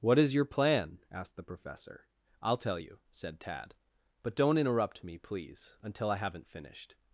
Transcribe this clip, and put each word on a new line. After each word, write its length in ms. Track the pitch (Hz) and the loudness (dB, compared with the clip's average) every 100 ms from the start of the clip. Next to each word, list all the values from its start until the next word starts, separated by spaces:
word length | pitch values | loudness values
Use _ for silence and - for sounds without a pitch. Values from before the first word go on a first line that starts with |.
"What 180 | 113 127 | 6 6
is 140 | 147 | 6
your 120 | 139 | 4
plan?" 540 | 143 - 147 139 80 90 _ | 2 2 4 4 0 -10 _
asked 240 | 92 90 | -10 -10
the 80 | - | -14
Professor. 640 | 87 90 - - - - _ _ _ _ | -14 -12 -12 -14 -16 -18 _ _ _ _
"I'll 160 | 110 120 | 0 2
tell 220 | 117 87 | 0 -4
you," 220 | 80 - _ | -6 -16 _
said 280 | - 85 80 | -10 -10 -8
Tad. 340 | - 85 - - _ _ _ _ | -10 -10 -12 -20 _ _ _ _
"But 140 | 117 - | -6 2
don't 220 | 143 156 | 4 4
interrupt 460 | 139 117 104 - | 4 2 2 -2
me, 140 | 87 85 | -14 -14
please, 600 | - 98 71 - - - | -8 -8 -8 -14 -18 -12
until 280 | 107 - 107 | -12 -4 -2
I 60 | 101 | 0
haven't 320 | 101 85 - | -2 -6 -14
finished." 480 | 87 73 - - - _ | -14 -14 -16 -20 -20 _